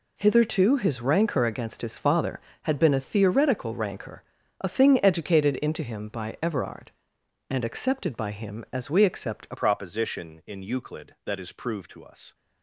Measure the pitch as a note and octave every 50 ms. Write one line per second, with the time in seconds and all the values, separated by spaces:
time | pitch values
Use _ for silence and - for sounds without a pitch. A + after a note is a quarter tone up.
0 | _ _ _ _ - G#3 G3+ A#3 A#3 A#3 - - F#3 A3 C#4 B3+ G3 F3 C3 A2+
1 | A#2 C3 D3+ F#3+ A3 G#3+ - D3 A#2+ A#2 G#2+ - A#2 A2 - - - A2+ - -
2 | - C#3+ D#3+ E3+ A#2 G2 - - _ - - _ _ - D3+ C#3 E3 D3+ C#3 C3+
3 | - - - G3+ G3 F#3 F#3 C4 D4+ D4+ A#3 - - A2+ A2 A2 A2 G2+ F#2+ G2+
4 | - - F2+ - _ _ _ _ _ _ _ _ - F3+ - - C4+ C#4 C#4 -
5 | - G3+ E3 F3 D#3 - F3 D#3 C#3+ D3 C3+ - - D3+ D#3 - C#3+ A2+ A2+ G#2
6 | G#2+ G#2+ - A2+ G#2+ A2 - - - E3+ D#3 C3 G2 - - - - - _ _
7 | _ _ _ _ _ _ _ _ _ _ C3 C3 A#2 A2+ - - - B3+ C4+ -
8 | - E3 A#2 - A2+ G#2 G#2 G2 A2 G#2 G#2 A2 A2 _ - B2+ A#2+ - D3 F#3+
9 | G#3+ F3+ - - - A#2+ G#2+ _ - _ - - B2 A2 G2+ - G2+ F2 F2 A2
10 | A2+ - - F#2+ E2+ E2 D#2+ E2 _ - G2+ G2 F#2+ G2+ B2 B2+ B2 - F2 D#2
11 | D2 - - _ _ G#2 G2+ F#2 F#2 - - - - B2 A2 G2+ F2 - - E2
12 | C#2+ - - - - - _ _ _ _ _ _